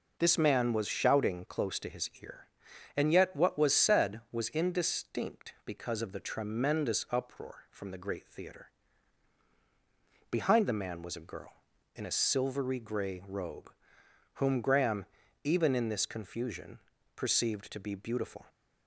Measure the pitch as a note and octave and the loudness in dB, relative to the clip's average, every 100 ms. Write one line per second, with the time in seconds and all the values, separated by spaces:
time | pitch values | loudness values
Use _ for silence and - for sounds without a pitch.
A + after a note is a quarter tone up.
0 | _ _ E3+ - D#3 C3 A#2+ A2 G#2 - | _ _ 2 4 4 4 4 2 0 2
1 | B2 C#3 A#2 F2+ F2+ - G2+ - F2+ F2 | 6 6 4 0 -6 -2 -2 -2 -8 -8
2 | - - - - - _ - - - - | -10 -10 -16 -16 -20 _ -20 -20 -6 0
3 | D3+ E3+ F#3 C#3+ E3+ - D3 - - G3+ | 4 6 4 4 2 4 2 4 4 4
4 | G2+ A2 _ A#2 A2+ D3+ F3+ F3+ D#3+ - | 2 -2 _ -4 -2 0 0 0 -2 -4
5 | - - - - - - - G#2 - A2 | -6 -6 -6 -8 -18 -14 -10 -8 -4 -4
6 | G#2+ G2 - - G#2 A2 C#3 D#3 C3+ G#2+ | -4 -6 -6 -4 -2 0 0 0 0 -2
7 | - B2 - - C#2 - - - G2+ F#2 | -2 -4 -4 -14 -12 -14 -20 -14 -10 -8
8 | G2 F2 - - E2+ - - _ _ _ | -6 -6 -8 -12 -12 -14 -20 _ _ _
9 | _ _ _ _ _ _ _ _ _ _ | _ _ _ _ _ _ _ _ _ _
10 | _ _ _ A#2+ - A3+ E3+ G#2+ F#2 E2+ | _ _ _ -2 4 4 4 0 -2 -6
11 | E2+ F2 E2 E2 E2 - _ _ _ - | -8 -8 -8 -10 -12 -18 _ _ _ -10
12 | G2+ - - C3+ C3+ C3 C3 C3 A2 G#2+ | -6 -2 0 2 0 -2 -2 -4 -2 -2
13 | G2 F#2 G2 G2 F2 D2+ - _ _ - | -2 -4 -6 -4 -4 -8 -14 _ _ -20
14 | _ _ _ - C3+ C3 C3 C3+ B2 G#2 | _ _ _ -2 0 2 2 4 4 0
15 | F2+ _ _ _ C#3+ F3 D#3 B2+ A2+ G#2 | -6 _ _ _ 0 2 4 2 0 -2
16 | - A2+ G2+ A2+ B2 F2 - A#2 _ _ | -4 -6 -6 -4 -4 -6 -12 -16 _ _
17 | _ - B2 - A#2 G#2+ - G#2 G2+ G2 | _ -6 0 2 0 -2 -8 -8 -6 -6
18 | A2+ A#2 A2+ - - _ _ _ | -4 -2 -4 -8 -18 _ _ _